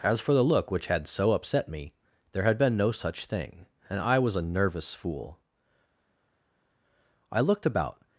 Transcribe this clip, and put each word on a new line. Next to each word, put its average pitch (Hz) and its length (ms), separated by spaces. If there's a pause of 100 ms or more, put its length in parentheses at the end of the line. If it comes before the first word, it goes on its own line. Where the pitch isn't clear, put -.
As 110 160
for - 140
the 131 100
look 131 280
which 92 160
had 82 200
so 101 240
upset - 380
me, 76 240 (380)
there 95 120
had 110 140
been 123 180
no 104 160
such - 340
thing, 87 400 (240)
and 98 100
I 123 200
was 120 160
a 90 60
nervous 85 520
fool. 76 460 (1900)
I 104 80
looked 190 260
about. 92 360 (160)